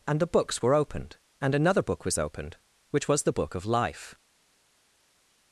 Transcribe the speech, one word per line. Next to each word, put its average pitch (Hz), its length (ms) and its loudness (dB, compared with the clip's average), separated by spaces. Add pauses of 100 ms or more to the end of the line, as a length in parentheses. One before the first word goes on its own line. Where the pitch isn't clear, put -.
And 151 120 0
the 170 80 2
books - 340 0
were 123 140 4
opened: 135 420 -2 (220)
and 135 140 0
another 160 300 4
book - 220 -4
was - 120 0
opened, 78 400 -6 (340)
which - 180 0
was 143 160 2
the 160 80 2
book 85 240 -2
of 90 100 -6
life. 113 480 -2 (1400)